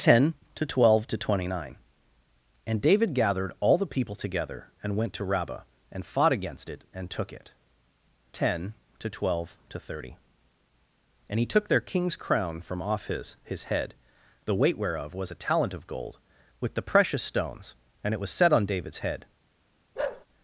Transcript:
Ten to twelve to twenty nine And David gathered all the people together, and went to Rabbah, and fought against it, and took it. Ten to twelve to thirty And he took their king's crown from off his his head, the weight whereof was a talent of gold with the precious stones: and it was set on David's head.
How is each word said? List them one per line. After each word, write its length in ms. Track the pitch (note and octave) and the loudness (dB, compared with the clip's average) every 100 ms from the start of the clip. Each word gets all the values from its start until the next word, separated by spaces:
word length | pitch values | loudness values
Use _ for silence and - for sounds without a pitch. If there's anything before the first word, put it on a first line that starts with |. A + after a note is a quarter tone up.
Ten 320 | E3+ A#2+ D3 - _ | 8 6 6 0 _
to 100 | - | -6
twelve 400 | D3 - A#2 A2 A2 | -2 4 6 6 2
to 100 | A2 | -4
twenty 360 | - G2 F2+ | 0 0 0
nine 240 | F2+ C#2+ - _ _ _ _ _ _ _ _ | -4 -6 -14 _ _ _ _ _ _ _ _
And 160 | - A2 | -2 2
David 320 | C#3+ G3+ G#3+ | 4 4 2
gathered 400 | B2 G#2+ F#2 F#2+ - | 2 2 2 -2 0
all 180 | G#2 E3 | 4 4
the 160 | G3 | 2
people 220 | C3+ A#2 | -2 -2
together, 560 | G2+ G2 F2 D2 C2 - _ | -4 -2 -2 -4 -8 -12 _
and 160 | G#2 G2+ | -2 0
went 160 | A2 | -2
to 100 | - | -4
Rabbah, 380 | F#2+ F#2+ E2+ B1 - _ _ | -2 0 -2 -8 -12 _ _
and 120 | F#2+ | -10
fought 280 | - C#3 D#3 | -4 2 2
against 400 | A#2+ F2+ C#2 - | 2 -2 -8 -10
it, 140 | D2 - | -12 -10
and 160 | F#2 F2+ | -10 -6
took 240 | - G2 | -6 -6
it. 220 | - - _ _ _ _ _ _ _ _ | -8 -18 _ _ _ _ _ _ _ _
Ten 420 | - B2 E2+ F#2+ - _ _ | 0 0 0 -4 -10 _ _
to 140 | A2 | -8
twelve 480 | - G2 E2+ E2+ - _ | -2 0 0 -4 -12 _
to 100 | F2 | -14
thirty 380 | - D#2+ B1+ - _ _ _ _ _ _ _ _ _ _ - | -8 -10 -10 -16 _ _ _ _ _ _ _ _ _ _ -4
And 100 | G#2+ | -2
he 60 | |
took 220 | A#2 G#3+ - | 2 0 2
their 140 | B2+ | 0
king's 340 | - F3+ F3+ | 2 -2 -2
crown 460 | - - C3 F2+ D#2+ | -4 0 0 0 -6
from 200 | - F2+ | -6 -4
off 280 | F#2 G#2+ - | -2 -2 -2
his 260 | D2+ - - | -6 -6 -12
his 220 | - F#2 | -8 -6
head, 280 | - G2 B1 - _ _ _ _ | -2 -2 -2 -10 _ _ _ _
the 100 | - | -2
weight 200 | G2 D3 | 2 2
whereof 380 | - G2+ D#2+ D2 | 2 -2 -2 -6
was 180 | F#2 F#2+ | -6 -6
a 140 | E2+ | -6
talent 300 | - E3 A2+ | -2 0 0
of 120 | F2+ - | -4 -8
gold 320 | C2+ A1+ - _ _ _ _ | -8 -8 -12 _ _ _ _
with 140 | - - | -4 -4
the 120 | - | 2
precious 340 | G3 F#3+ C3 | 2 4 -2
stones: 540 | - G#2+ D#2+ A1 - - _ _ | -2 -2 -2 -8 -16 -20 _ _
and 120 | G#2 | -4
it 80 | G2+ | -2
was 100 | F#2+ | 0
set 220 | - F3 | 4 6
on 120 | C#3 | 4
David's 340 | G2 F#2+ D#2 - | 2 -2 -4 -6
head. 260 | F#2+ C#2+ - _ _ _ _ _ _ - C#5+ - _ _ | -4 -6 -10 _ _ _ _ _ _ -6 -6 -6 _ _